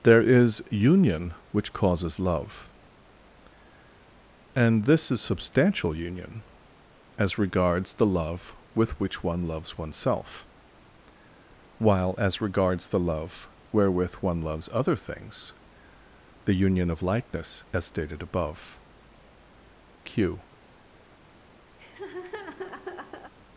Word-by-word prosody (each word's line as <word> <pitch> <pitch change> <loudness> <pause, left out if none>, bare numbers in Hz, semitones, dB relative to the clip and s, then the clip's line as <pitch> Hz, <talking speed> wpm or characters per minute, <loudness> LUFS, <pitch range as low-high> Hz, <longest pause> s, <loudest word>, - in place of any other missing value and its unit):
There 115 -1 +10
is 120 -2 +5
union 110 - +4 0.2
which 105 0 -2
causes 90 -3 0
love; 90 -5 -4 1.8
and 115 -3 +4
this 155 +1 +5
is 125 - +2
substantial 95 - +1
union, 90 +6 -10 0.8
as 100 -4 +1
regards 90 -2 +1
the 110 - +3
love 85 -2 -4 0.2
with 115 0 0
which 95 -2 -4
one 85 0 -2
loves 80 -1 -7
oneself; 80 -3 -3 1.3
while 95 -4 +2
as 95 -1 +1
regards 95 -4 0
the 100 - 0
love 80 -3 -5 0.2
wherewith 95 -4 +2
one 85 -4 -1
loves 80 0 -5
other - - +1
things, - - -6 0.9
the 100 - +3
union 95 -2 +2
of 80 +1 -5
likeness, 110 +8 -1
as - - -2
stated - - -6
above - - -6 1.2
(Q. - - -2
95 Hz, 95 wpm, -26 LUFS, 85-110 Hz, 1.8 s, There